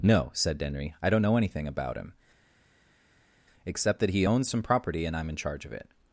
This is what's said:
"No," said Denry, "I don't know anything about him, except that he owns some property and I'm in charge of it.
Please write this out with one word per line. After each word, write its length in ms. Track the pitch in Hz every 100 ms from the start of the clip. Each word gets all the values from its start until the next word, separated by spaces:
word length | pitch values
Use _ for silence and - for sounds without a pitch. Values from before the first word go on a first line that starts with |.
"No," 280 | 98 104 65
said 240 | - - 73
Denry, 380 | 73 69 73 -
"I 120 | 92
don't 100 | 107
know 160 | 104 117
anything 300 | 101 - 73
about 280 | 69 65
him, 200 | - - _ _ _ _ _ _ _ _ _ _ _ _ _ _ _ 90
except 340 | 87 104 104
that 100 | 98
he 180 | 98 92
owns 240 | 120 131
some 140 | 120
property 420 | - 123 - 82 82
and 100 | 80
I'm 140 | 78
in 60 | 78
charge 280 | 76 71
of 80 | -
it. 160 | 55 - _ _